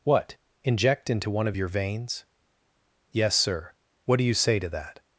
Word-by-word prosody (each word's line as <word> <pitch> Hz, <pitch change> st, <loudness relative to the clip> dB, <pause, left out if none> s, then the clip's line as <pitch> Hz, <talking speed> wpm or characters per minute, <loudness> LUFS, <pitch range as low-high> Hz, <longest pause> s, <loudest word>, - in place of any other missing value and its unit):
"What, -, -, +2 dB, 0.3 s
inject 130 Hz, +3 st, +2 dB
into 105 Hz, -4 st, -1 dB
one 105 Hz, +1 st, 0 dB
of 100 Hz, -2 st, -3 dB
your 95 Hz, -1 st, -2 dB
veins?" 100 Hz, +5 st, -4 dB, 0.9 s
"Yes, 110 Hz, -3 st, +2 dB
sir. -, -, +2 dB, 0.3 s
What 125 Hz, 0 st, +4 dB
do 125 Hz, -, +2 dB
you 120 Hz, -1 st, +3 dB
say 110 Hz, -1 st, +4 dB
to 90 Hz, -2 st, -6 dB
that?" -, -, -10 dB
110 Hz, 175 wpm, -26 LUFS, 100-120 Hz, 0.9 s, What